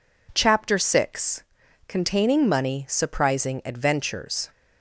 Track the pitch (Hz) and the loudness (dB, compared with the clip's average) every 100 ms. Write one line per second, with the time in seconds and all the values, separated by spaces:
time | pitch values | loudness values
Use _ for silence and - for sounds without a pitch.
0 | _ _ - - 226 214 - 196 - 156 | _ _ -8 0 2 2 2 0 2 2
1 | 107 - - - _ _ _ _ - 185 | 2 -6 -8 -10 _ _ _ _ -6 -4
2 | 180 196 220 294 254 135 131 135 135 - | -2 0 2 4 4 2 0 -4 -6 -4
3 | 160 - 139 135 131 131 - 120 143 147 | -4 0 0 0 -2 -6 -8 -2 0 0
4 | - 95 - - - _ _ _ | -2 -8 -8 -8 -8 _ _ _